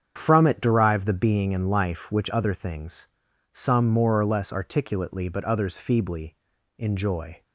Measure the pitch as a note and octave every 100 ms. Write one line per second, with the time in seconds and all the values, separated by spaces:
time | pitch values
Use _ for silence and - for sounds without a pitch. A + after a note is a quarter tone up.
0 | _ - - D#3+ D#3+ - A#2 A2+ A2 G#2+
1 | G2 F#2+ A2+ G#2 G2 F#2 F#2 G2+ F2+ E2
2 | - G#2+ - A2+ G#2 F#2 F#2 D#2 D#2 -
3 | - _ _ _ _ - - B2 A#2+ A2+
4 | A#2 G#2+ G#2 G#2+ G2 F#2+ F#2+ D3+ - G2
5 | F2 F#2+ F2+ G2 F#2+ A2 G2 - - A#2+
6 | F2+ E2 D#2 _ _ _ _ _ A2 G2
7 | G2+ F2 D#2+ E2 _